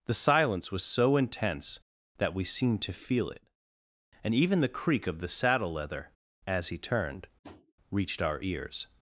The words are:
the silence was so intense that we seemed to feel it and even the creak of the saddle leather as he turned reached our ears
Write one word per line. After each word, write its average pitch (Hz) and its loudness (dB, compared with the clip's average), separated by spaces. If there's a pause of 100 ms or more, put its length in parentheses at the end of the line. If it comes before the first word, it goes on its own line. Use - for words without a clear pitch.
the 120 0
silence 143 2
was 95 -2
so 127 4
intense 107 -2 (380)
that 85 0
we 95 -2
seemed 113 2
to 95 -6
feel 113 -2
it - -14 (800)
and 107 0
even 175 4
the 127 0
creak 143 0
of 82 -2
the 87 -4
saddle 117 0
leather 76 -6 (360)
as 92 -2
he 85 -6
turned 87 -4 (640)
reached 98 -2
our 76 0
ears 85 -4 (220)